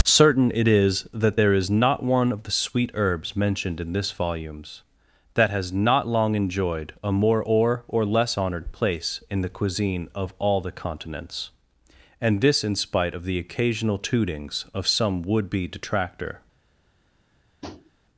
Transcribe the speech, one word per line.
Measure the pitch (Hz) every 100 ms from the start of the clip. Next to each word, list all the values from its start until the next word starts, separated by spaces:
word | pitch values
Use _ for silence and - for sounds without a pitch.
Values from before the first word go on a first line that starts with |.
Certain | - - 156 131 123
it | - 113
is | 104 98 95 -
that | 113 110
there | 104 104
is | 98 92
not | 104 123 -
one | 123 127 123
of | 107
the | 104
sweet | - - 123 120
herbs | 104 101 85 - 101
mentioned | 101 98 95 82
in | 85
this | 95 98
volumes | - 87 82 78 76 76 - _ _ _ _ _
that | - 107
has | 101 90
not | 95 107 135 -
long | 113 110 107
enjoyed | 95 95 90 80 76 -
a | 104
more | 98 107 110
or | 107 110 117 120 -
or | 117 104
less | 110 117 -
honored | 92 87 -
place | - 107 85 - - -
in | 98
the | 92
cuisine | - 101 90 101 90 82
of | 98 92 -
all | 104 98
the | 87
continents, | - 90 80 82 76 85 - - _ _ _ _ - - _
and | 117 104
this | 135 143
in | 107 101
spite | - 98 87
of | 87
the | 90 90
occasional | 85 - 120 110 110 98
tootings | - 120 98 76 71 - -
of | - -
some | - 110 92
would | 87 110 92
be | 101 87
detractor. | 92 - 104 90 - - - _ _ _ _ _ _ _ _ _ _ _ _ - - _ _ _